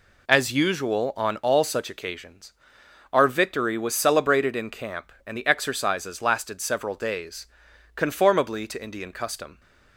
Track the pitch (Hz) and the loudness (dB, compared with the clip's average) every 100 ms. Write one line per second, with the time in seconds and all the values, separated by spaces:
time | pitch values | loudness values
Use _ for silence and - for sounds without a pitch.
0 | _ _ - 135 117 127 170 170 127 107 | _ _ 4 4 4 2 2 0 0 2
1 | 127 - 110 107 123 143 151 120 - 95 | 0 0 -2 0 4 4 4 -2 -4 -10
2 | 92 85 92 87 - _ _ - - - | -10 -10 -14 -20 -20 _ _ -20 -20 -20
3 | _ 131 135 131 185 147 117 113 117 - | _ 4 4 2 0 0 -2 -2 -2 0
4 | 147 151 139 139 135 120 110 - 113 87 | 4 4 4 2 2 -4 -8 -10 -10 -10
5 | - _ - 110 - 147 - 123 107 92 | -12 _ -12 -4 0 0 0 -2 0 -2
6 | 92 87 117 113 - 101 - 117 110 95 | -4 -2 0 0 -4 -8 -4 -4 -4 -4
7 | 113 95 82 - - _ - - _ - | -4 -4 -8 -14 -18 _ -20 -20 _ -2
8 | 151 - 190 185 117 110 110 - 110 101 | -2 4 6 6 2 -4 -6 -10 -10 -10
9 | 90 - 117 - 76 76 _ _ _ | -12 -8 -8 -8 -14 -18 _ _ _